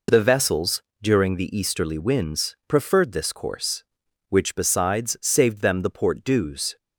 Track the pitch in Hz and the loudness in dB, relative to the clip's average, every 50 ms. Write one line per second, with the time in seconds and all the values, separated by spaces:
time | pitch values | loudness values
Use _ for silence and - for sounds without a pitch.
0 | _ - 117 113 101 120 127 139 - - 87 76 85 - - - _ _ _ _ | _ 4 4 4 6 4 2 2 2 0 -2 -2 -2 -4 -6 -6 _ _ _ _
1 | 107 107 107 98 95 95 92 90 90 - - 104 90 - - - 90 78 80 78 | 0 2 4 4 4 2 0 -2 -4 -4 -4 -4 -4 -4 -4 -4 -4 -4 -4 -4
2 | 80 110 143 131 87 76 78 - - - - _ _ _ - 143 - - - 190 | -2 -2 -2 0 -2 -4 -4 -4 -6 -6 -8 _ _ _ 0 0 2 2 2 2
3 | 180 127 - - - - - - - - 50 - - - - - _ _ _ _ | 2 0 -2 -6 -6 -6 -8 -6 -8 -8 -8 -6 -6 -6 -6 -8 _ _ _ _
4 | _ _ _ _ _ _ 98 95 90 - - - 90 - - 98 90 90 101 110 | _ _ _ _ _ _ 2 2 2 2 -4 -2 -2 0 0 0 0 0 -2 -2
5 | 120 120 - - - - - - 131 120 107 104 - 104 92 92 90 98 _ - | -4 -6 -8 -6 -4 0 2 4 4 2 2 0 0 0 0 0 -2 -4 _ 0
6 | - 92 78 58 _ - 135 120 87 73 69 - - - - _ _ _ _ | 0 0 0 0 _ 0 0 0 0 -4 -8 -8 -8 -8 -8 _ _ _ _